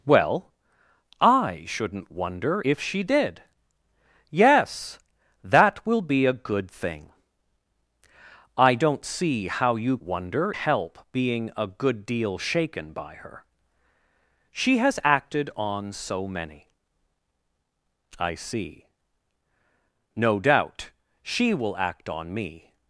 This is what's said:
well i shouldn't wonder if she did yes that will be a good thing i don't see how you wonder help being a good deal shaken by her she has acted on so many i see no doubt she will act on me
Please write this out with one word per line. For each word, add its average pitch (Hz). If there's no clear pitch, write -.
well 123
i 160
shouldn't 98
wonder 90
if 143
she -
did 190
yes -
that 156
will 226
be 139
a 127
good 98
thing 82
i 127
don't 143
see 123
how 123
you 120
wonder 90
help 113
being 120
a 107
good 107
deal 110
shaken 87
by 76
her -
she 254
has 269
acted 147
on 101
so 98
many 82
i 87
see -
no 110
doubt 113
she 240
will 110
act 90
on 82
me 85